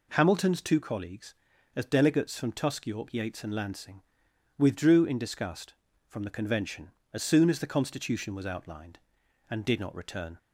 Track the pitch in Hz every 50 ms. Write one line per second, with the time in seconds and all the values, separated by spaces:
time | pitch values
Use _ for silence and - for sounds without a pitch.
0 | _ _ - - 156 175 202 175 - 185 180 - _ - 160 156 - - 120 98
1 | 90 87 92 110 - - _ _ _ _ _ _ _ _ _ 131 117 _ - 135
2 | 139 151 - 143 117 - - - - 117 - - - 147 135 - - - 104 107
3 | 120 - - 117 110 113 - - - 107 104 107 104 101 95 - - - 95 98
4 | _ _ _ _ _ _ _ _ _ _ _ - 143 139 - - 143 156 170 170
5 | 165 - 127 117 117 - - - 113 92 82 - - - _ _ _ _ _ _
6 | _ _ - 110 101 101 - - 110 104 117 107 95 - - - 80 90 _ _
7 | _ _ - 107 - - 165 156 165 170 160 - - - - 147 131 - - 143
8 | - - 117 107 - 110 98 98 95 98 90 92 - 90 82 76 80 82 85 _
9 | _ _ _ _ _ _ _ _ _ _ 117 110 104 123 117 101 104 - - 90
10 | - - - 98 87 82 85 - _ _